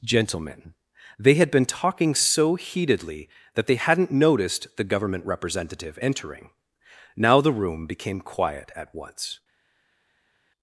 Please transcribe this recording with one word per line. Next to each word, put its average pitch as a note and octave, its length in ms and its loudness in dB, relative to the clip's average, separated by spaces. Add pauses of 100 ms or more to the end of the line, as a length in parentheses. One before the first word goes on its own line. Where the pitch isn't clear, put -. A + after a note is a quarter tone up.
"Gentlemen" F#2+ 680 -2 (460)
They C3+ 160 6
had D#3+ 160 4
been C3 160 4
talking E3 480 0
so D#3+ 400 2
heatedly E2+ 760 -4 (240)
that - 140 -2
they C3 80 4
hadn't E3 340 2
noticed C#3 680 2
the A2 80 -4
government G2 440 -2
representative E2+ 720 -6
entering. A#2+ 520 -6 (680)
Now A#2 240 6
the D3+ 100 2
room F2 340 -4
became F#2+ 360 -8
quiet D2+ 540 -4
at D#2+ 180 -14
once. - 460 -14 (1200)